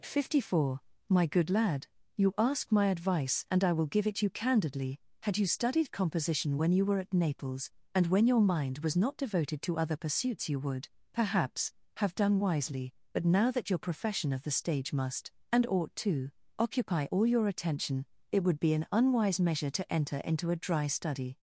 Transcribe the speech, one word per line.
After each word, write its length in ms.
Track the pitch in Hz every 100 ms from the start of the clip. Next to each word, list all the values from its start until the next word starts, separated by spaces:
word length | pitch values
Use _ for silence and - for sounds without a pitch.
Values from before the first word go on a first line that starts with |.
Fifty 380 | - 285 - 294
four, 400 | - 165 139 131 - - _
"My 160 | 185
good 240 | 170 180 165
lad, 380 | 196 220 139 - _ _ -
you 160 | 196 -
ask 340 | 240 277 -
my 160 | 208 202
advice 580 | 175 175 175 135 - -
and 120 | 185
I 80 | 185
will 140 | 160
give 220 | 156 208 208
it 140 | 202
you 80 | 202
candidly; 720 | - 240 247 160 135 131 139 - -
had 160 | - 190
you 80 |
studied 460 | 196 - 233 320 302
composition 680 | - 175 165 156 156 147 143
when 140 | 160
you 140 | 185
were 140 | 196 196
at 140 | 185
Naples, 560 | 180 165 - 135 131 - - _
and 140 | 190 170
when 200 | 190 233
your 140 | 240
mind 380 | 208 170 135 131
was 180 | 156 170
not 180 | 226
devoted 460 | - 254 185 151 147
to 160 | - 165
other 180 | 160
pursuits, 540 | 156 156 - 254 208 -
you 100 | 139
would, 300 | 139 131 - - -
perhaps, 600 | - 208 185 131 - - - - -
have 180 | 202
done 240 | - 202 202
wisely; 540 | 196 156 135 135 127 - -
but 120 | 180
now 260 | 170 190 240
that 180 | 233 -
your 100 | 180
profession 540 | - 160 220 202 143
of 100 | 135
the 80 | 151
stage 400 | - - 143 127
must, 400 | 139 131 - - - -
and 160 | 247 240
ought 280 | 185 165 -
to, 340 | 214 143 135 _ - -
occupy 500 | 233 - - 165 143
all 160 | 185 233
your 220 | 240 208
attention, 580 | - 170 143 - 135 - - _
it 140 | 202
would 160 | 180 151
be 140 | 160
an 120 | 156 160
unwise 480 | 214 262 247 208 185
measure 300 | 175 156 143
to 220 | - -
enter 260 | 165 147 139
into 320 | - 156 170
a 60 | 170
dry 300 | - 160 147
study. 520 | - 160 135 127 - _